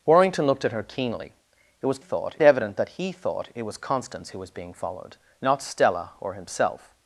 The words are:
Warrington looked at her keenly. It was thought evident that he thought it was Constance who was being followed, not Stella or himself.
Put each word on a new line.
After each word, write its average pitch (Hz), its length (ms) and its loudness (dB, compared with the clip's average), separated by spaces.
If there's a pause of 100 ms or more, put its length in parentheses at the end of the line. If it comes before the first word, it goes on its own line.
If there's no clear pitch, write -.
Warrington 180 420 6
looked 135 180 0
at 120 60 2
her 110 120 -4
keenly. 113 500 -6 (480)
It - 40 -6
was 135 140 0
thought - 440 -6
evident 127 360 6
that 107 120 -2
he 185 220 -6
thought 92 440 -6
it 120 80 -8
was 104 140 -8
Constance 113 540 -6
who 101 80 -12
was 92 120 -12
being 90 220 -14
followed, - 440 -10 (240)
not 135 220 0
Stella 90 480 2 (100)
or 95 120 -6
himself. - 580 -4 (160)